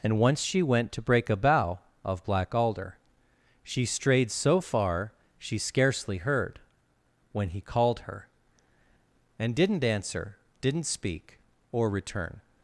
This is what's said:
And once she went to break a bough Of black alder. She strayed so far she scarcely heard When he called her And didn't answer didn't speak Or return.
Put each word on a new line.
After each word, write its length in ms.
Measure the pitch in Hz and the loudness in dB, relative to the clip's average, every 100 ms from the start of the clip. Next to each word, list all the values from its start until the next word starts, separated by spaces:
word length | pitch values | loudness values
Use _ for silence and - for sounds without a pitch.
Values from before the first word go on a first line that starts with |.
And 160 | 110 107 | 2 4
once 220 | 120 147 | 4 2
she 220 | - 190 | 0 0
went 300 | 160 120 113 | 2 2 0
to 100 | - | -6
break 280 | 113 120 - | 2 2 2
a 60 | 104 | 2
bough 440 | 139 151 87 90 _ _ | 4 4 0 -4 _ _
Of 200 | 98 95 | -6 -4
black 300 | - 98 92 | 0 -2 0
alder. 440 | 117 117 95 92 - _ _ _ _ _ _ | 0 0 -2 -10 -16 _ _ _ _ _ _
She 240 | - - 117 | -6 -2 -2
strayed 460 | - 139 127 113 | 0 2 4 2
so 280 | - 143 185 | 0 2 2
far 520 | - 117 98 85 107 _ _ _ | 2 0 2 0 -4 _ _ _
she 200 | - 110 | -8 -6
scarcely 600 | - - 131 - - 95 | -2 2 2 0 -6 -6
heard 420 | 92 139 92 - _ _ _ _ _ _ _ | -2 -2 -4 -10 _ _ _ _ _ _ _
When 180 | 104 98 | -4 -4
he 100 | 95 | -6
called 400 | - 120 120 117 | -4 2 2 0
her 280 | - - - _ _ _ _ _ _ _ _ _ _ - | -8 -14 -16 _ _ _ _ _ _ _ _ _ _ -4
And 160 | 113 | -2
didn't 300 | 120 190 196 | 2 2 2
answer 540 | 123 107 - 90 90 - _ _ | 0 0 -4 -8 -8 -14 _ _
didn't 220 | 131 156 | -2 0
speak 540 | 160 - 101 80 - - _ _ _ | -4 -4 -4 -6 -10 -20 _ _ _
Or 180 | 120 110 | -2 0
return. 500 | 98 - 104 82 - _ _ | -2 -4 -8 -8 -10 _ _